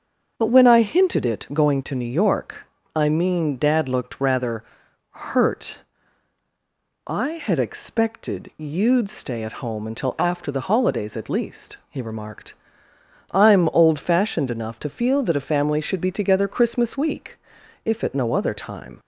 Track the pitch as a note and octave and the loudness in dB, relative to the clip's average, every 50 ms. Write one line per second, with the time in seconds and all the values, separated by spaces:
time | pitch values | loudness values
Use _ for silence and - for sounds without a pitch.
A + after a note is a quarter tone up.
0 | _ _ _ _ _ _ _ _ A3+ A3 A#3 C4 B3+ A#3+ A#3+ A#3 A3+ G#3 - F4 | _ _ _ _ _ _ _ _ -2 4 6 8 8 8 8 6 4 4 2 2
1 | F#4+ E4+ - D3 G2+ A#2 A2 - - - - D#3 D3+ D3 C#3+ C3+ C3+ - C#3 B2+ | 2 4 2 0 0 0 -2 -4 -8 -6 0 2 2 2 2 0 -2 -4 -4 -4
2 | B2 A#2+ A#2+ D#3 G#3+ G3+ A#2+ - - - - - - _ _ _ _ _ _ D#3+ | -4 -2 0 2 2 2 2 0 -4 -10 -18 -18 -20 _ _ _ _ _ _ 0
3 | D3+ D3+ D3+ D#3+ F3 F#3 F3+ F3 E3 D3+ C#3 B2 D3+ D3 D#3 D#3+ D#3 C3 B2+ B2+ | 2 2 2 2 0 0 0 0 0 -2 0 0 0 2 2 2 0 0 -2 -2
4 | A#2+ - - - C#3 C3+ C3 B2+ B2+ A#2+ A#2 A2 _ _ _ _ _ _ _ _ | -2 -4 -6 -2 0 0 2 0 0 -2 -4 -6 _ _ _ _ _ _ _ _
5 | _ _ _ - - - - C4 G#3+ B2+ - _ - - - - _ _ _ _ | _ _ _ -14 -14 -2 0 2 2 2 0 _ -10 -12 -12 -12 _ _ _ _
6 | _ _ _ _ _ _ _ _ _ _ _ _ _ _ _ _ _ _ _ _ | _ _ _ _ _ _ _ _ _ _ _ _ _ _ _ _ _ _ _ _
7 | _ - D3+ F3+ A#3+ D4 E4 E4 - - F3 C#3 A#2+ G#2+ - - - - _ - | _ -6 -4 -4 -2 -4 -6 -6 -2 -2 0 0 0 -2 -4 -14 -14 -6 _ 0
8 | A3+ A3 - _ - - G2+ F#2 - - _ - D#3 D3 D3 F3 G#3 A#3+ B3+ B3 | 0 0 -2 _ -6 -6 -6 -6 -8 -12 _ -10 -10 -6 -2 0 2 2 2 2
9 | G#3+ G3 - - - - B2 A2+ A2+ A2 - - - A#2+ A2 G#2+ G#2+ A2 A2+ - | 0 -2 -8 -8 -6 -6 -4 -4 -4 -6 -6 -6 -6 -4 -4 -4 -4 -6 -6 -4
10 | - C3 - - F3 F3 F3 - - - B2 C3 - - G3+ B3 B3+ D#3+ - A#2 | -4 -4 -2 0 -2 -2 -2 -4 -8 -6 -6 -4 -2 0 0 2 2 0 0 -2
11 | G#2 G#2+ - A2+ G#2+ - D3+ A#3 A#3 F#2 - - - - - - _ _ _ C#3+ | -6 -4 -6 -8 -6 -2 -2 -2 -2 -4 -10 -18 -16 -16 -18 -18 _ _ _ -8
12 | A#2 A2 A2 A2 G#2+ G#2+ - - - - - _ _ _ _ _ _ _ _ _ | -6 -6 -6 -8 -8 -10 -12 -12 -16 -16 -18 _ _ _ _ _ _ _ _ _
13 | _ _ _ _ _ _ - F#3+ G#3 A3 G#3 F#3+ F3 D#3 - E3+ E3 D#3+ D#3 D3 | _ _ _ _ _ _ 2 6 6 8 8 6 4 4 4 6 4 4 4 2
14 | - - E3+ F3 G#3 - - F3 C#3+ A#2+ A#2 A2+ A2 A2 A2+ _ - C#3+ - - | 0 0 2 2 2 0 -2 -2 -2 -2 -2 -4 -4 -6 -8 _ -8 -8 -4 -2
15 | A#3 B3 C4+ C#4+ B3+ F#3+ D3 C#3+ - - D#3 C#3+ C#3+ D3+ D3+ D3+ D3 - G3+ E3 | 0 0 0 0 0 0 0 -2 -2 0 0 0 2 0 0 -2 -2 -4 -4 -2
16 | E3 F#3 F3+ - F#3+ F#3+ F#3+ F#3+ G3+ G3 - - A#3+ A3+ - - A#3+ A3+ - C4+ | -2 -2 -2 -2 0 2 2 2 0 -4 2 0 0 0 2 -2 -2 -2 -2 -4
17 | D4 D#4+ B3 - _ - - _ _ _ - - - - - _ _ - A3 - | -2 -2 -2 -6 _ -18 -20 _ _ _ -20 -20 -20 -20 -20 _ _ -4 -4 -2
18 | - - - C#3 B2 A2+ B2+ F3+ G3+ B2+ G#2 - - - G#2 F2 - - A#1 G#1 | -2 -4 -2 -2 -2 0 0 0 -2 -2 -4 -4 -8 -10 -10 -10 -12 -14 -18 -18
19 | _ | _